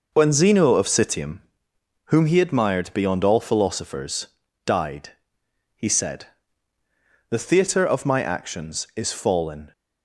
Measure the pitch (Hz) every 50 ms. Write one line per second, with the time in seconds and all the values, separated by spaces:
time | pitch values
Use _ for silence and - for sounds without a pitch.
0 | _ _ _ 151 151 151 147 139 175 202 214 196 170 131 107 87 95 - - -
1 | 107 - - - 73 73 85 - _ _ _ _ _ _ _ _ _ _ _ _
2 | _ _ - 160 160 151 170 180 180 - 139 127 110 101 95 90 87 - _ 104
3 | 98 98 95 92 92 101 107 117 - - 120 107 101 92 - - - - - 69
4 | 67 73 - - - _ _ _ _ _ _ _ _ - 107 90 80 76 71 73
5 | - - _ _ _ _ _ _ _ _ _ _ _ _ _ _ - 104 - -
6 | 98 78 69 - - - _ _ _ _ _ _ _ _ _ _ _ _ _ _
7 | _ _ _ _ _ _ 117 113 - - 165 185 190 185 - 196 185 - 127 131
8 | - 143 131 131 - - 87 - - - - 92 78 80 80 - - _ _ 110
9 | 110 - - - - 113 92 87 82 78 76 76 76 73 _ _ _ _ _ _